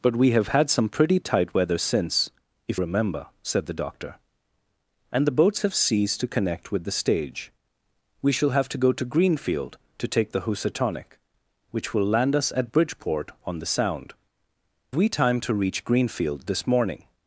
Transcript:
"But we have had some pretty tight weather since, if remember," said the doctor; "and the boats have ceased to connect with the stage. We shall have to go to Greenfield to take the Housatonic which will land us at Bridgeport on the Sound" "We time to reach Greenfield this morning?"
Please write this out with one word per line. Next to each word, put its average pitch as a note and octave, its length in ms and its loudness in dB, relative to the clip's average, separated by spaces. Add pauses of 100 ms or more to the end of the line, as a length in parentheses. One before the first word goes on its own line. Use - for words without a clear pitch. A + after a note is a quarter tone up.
"But A#2+ 140 2
we B2+ 160 6
have A2+ 180 2
had C#3+ 200 2
some A2 200 0
pretty E3 300 2
tight - 340 0
weather F2 240 2
since, - 540 -2 (360)
if G2 140 -2
remember," F2+ 520 -2 (140)
said - 240 -2
the E2 140 -6
doctor; C#2+ 360 -8 (960)
"and C#3+ 160 2
the C#3 160 4
boats G3+ 180 2
have - 140 -2
ceased - 460 0
to - 120 -4
connect F2+ 380 -2
with F2+ 140 -2
the G2 60 -4
stage. D#2 600 -2 (720)
We C#3 100 2
shall C3+ 200 0
have C3+ 180 0
to C3+ 80 -6
go B2+ 160 4
to - 100 -4
Greenfield C3 760 0 (200)
to A#2+ 100 -4
take A2 240 0
the G#2+ 100 -2
Housatonic G#2+ 760 -4 (520)
which - 220 -6
will G2+ 120 2
land B2 300 2
us C#3+ 180 0
at B2 180 -2
Bridgeport F2 600 0 (120)
on F2 160 -4
the E2 60 -8
Sound" F2 480 -4 (800)
"We G3 140 2
time B2 300 2
to A2+ 160 -2
reach G2 280 -2
Greenfield G2+ 600 0
this - 220 -2
morning?" A#2+ 400 -2 (200)